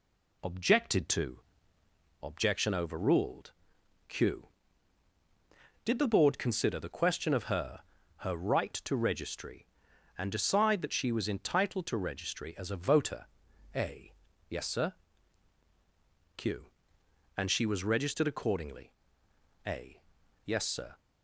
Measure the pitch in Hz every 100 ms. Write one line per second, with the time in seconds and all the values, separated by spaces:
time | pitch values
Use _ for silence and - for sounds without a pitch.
0 | _ _ _ _ 95 90 - 226 - 98
1 | 78 - 71 64 _ _ _ _ _ _
2 | _ _ 78 82 107 98 107 92 85 80
3 | 107 113 71 65 - _ _ _ _ _
4 | - - 107 58 - _ _ _ _ _
5 | _ _ _ _ _ - - _ - 240
6 | 269 202 147 - 123 - - 80 85 -
7 | 175 - 156 135 - 95 65 62 _ _
8 | _ - 95 85 95 143 - - - 131
9 | 113 85 73 - 71 64 _ _ _ _
10 | _ - 95 104 - 202 214 208 160 -
11 | 123 113 101 98 - 175 196 190 - 117
12 | 87 69 - - 78 - 90 95 90 151
13 | - - - _ _ - - 135 92 -
14 | - - _ _ _ 85 - - 165 -
15 | _ _ _ _ _ _ _ _ _ _
16 | _ _ _ - 113 69 65 _ _ _
17 | _ _ _ - 98 - 110 101 98 113
18 | 143 - 151 - 120 95 73 64 65 _
19 | _ _ _ _ _ _ - 71 62 -
20 | _ _ _ _ - 110 - - 60 -
21 | _ _